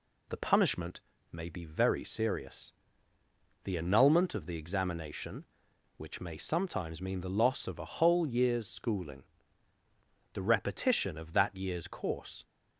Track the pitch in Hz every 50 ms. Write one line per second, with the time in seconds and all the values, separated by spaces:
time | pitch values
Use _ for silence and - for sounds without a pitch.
0 | _ _ _ _ _ _ - - - - 190 214 196 147 - - 85 87 - -
1 | _ _ _ _ _ _ - 82 82 85 80 87 85 78 76 82 117 123 95 71
2 | - - - - 113 110 95 78 67 65 - - - - _ _ _ _ _ _
3 | _ _ _ _ _ _ _ _ _ _ _ _ _ 101 92 82 80 90 98 110
4 | 131 143 156 170 185 - - 101 80 78 85 80 76 78 95 98 92 92 85 82
5 | 80 76 76 - - 82 92 139 165 _ _ _ _ _ _ _ _ _ _ -
6 | 78 78 - - 90 85 82 80 - - 151 170 196 180 - 98 87 80 82 80
7 | 90 92 95 92 87 92 95 104 113 127 131 - - - 87 82 82 - - -
8 | 165 170 175 175 170 139 117 120 123 123 120 120 110 - - - - 117 104 95
9 | 87 73 69 67 65 _ _ _ _ _ _ _ _ _ _ _ _ _ _ _
10 | _ _ _ _ _ _ _ 101 92 101 113 104 _ 104 - - - 262 233 -
11 | - 95 76 80 82 80 82 98 98 107 - 92 95 95 90 87 85 - - -
12 | - 185 107 71 - - - - - _ _ _ _ _ _